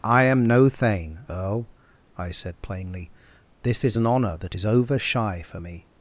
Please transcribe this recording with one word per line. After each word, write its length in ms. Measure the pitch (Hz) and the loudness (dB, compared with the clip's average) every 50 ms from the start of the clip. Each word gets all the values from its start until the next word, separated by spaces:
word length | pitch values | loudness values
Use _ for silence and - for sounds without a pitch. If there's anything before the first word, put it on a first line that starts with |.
| - | 2
"I 200 | 110 120 127 131 | 4 4 4 6
am 220 | 131 131 131 120 | 6 4 4 4
no 220 | 113 117 123 135 139 | 6 6 6 6 6
thane, 560 | - - 127 113 104 90 82 78 78 87 - - | 4 2 0 0 0 -2 -4 -10 -14 -14 -12 -10
earl," 420 | 82 92 92 95 104 120 117 - _ _ _ _ _ _ _ _ _ | -8 -6 -4 -4 -4 -4 -6 -10 _ _ _ _ _ _ _ _ _
I 140 | - 90 87 | -10 -10 -6
said 300 | 87 - - 92 85 _ | -6 -6 -6 -8 -10 _
plainly. 500 | - - 95 95 92 90 90 92 87 - - - - - _ _ _ _ _ _ - | -12 -10 -10 -10 -8 -10 -10 -12 -12 -16 -18 -20 -20 -20 _ _ _ _ _ _ -2
"This 200 | 120 117 - - | 0 0 2 2
is 120 | 127 107 | 2 2
an 120 | 113 113 | 2 2
honour 300 | 117 123 131 123 98 82 82 | 2 2 2 0 -2 -4 -6
that 180 | 95 87 - | -8 -8 -6
is 100 | 95 92 | -4 0
over 320 | 107 113 123 123 117 139 123 | 2 2 2 2 2 -2 -2
shy 440 | - - - 127 110 104 92 87 | -2 -2 -2 -2 -2 -2 -4 -8
for 160 | 82 - - | -12 -12 -14
me." 300 | 82 85 87 87 85 _ _ _ _ | -14 -12 -12 -14 -16 _ _ _ _